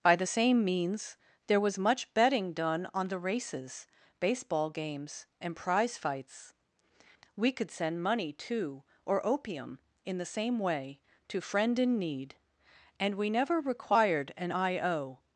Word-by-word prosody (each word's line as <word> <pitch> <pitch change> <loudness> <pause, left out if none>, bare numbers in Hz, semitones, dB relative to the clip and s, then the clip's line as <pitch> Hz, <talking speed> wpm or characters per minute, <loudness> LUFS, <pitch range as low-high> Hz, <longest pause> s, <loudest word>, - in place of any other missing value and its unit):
By 175 0 +10
the 185 +1 -1
same 230 +4 +5
means 185 +3 -1 0.3
there 205 -1 +6
was 205 -1 +1
much 230 +6 +2
betting 225 -6 +4
done 160 +2 -1
on 190 0 0
the 190 -1 -3
races, 185 - -5 0.3
baseball 180 -7 0
games 150 -2 -7 0.2
and 170 -1 -5
prize 205 +8 +1
fights. 135 -2 -6 0.8
We 240 +6 +3
could 245 -4 -5
send 170 0 -3
money, 195 -5 0
too, 145 - -5 0.2
or 195 +1 +1
opium, 205 - -3 0.3
in 190 -1 -4
the 175 - -4
same 230 +5 -1
way, 140 -7 -2 0.3
to 190 - -3
friend 215 +7 +1
in 250 -2 +4
need; 140 -7 -5 0.6
and 200 +1 0
we 210 +1 0
never 275 +9 +2
required 210 - +3
an 175 0 -3
I. 185 +1 +1
O. 145 -7 -2
185 Hz, 150 wpm, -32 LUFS, 160-225 Hz, 0.8 s, By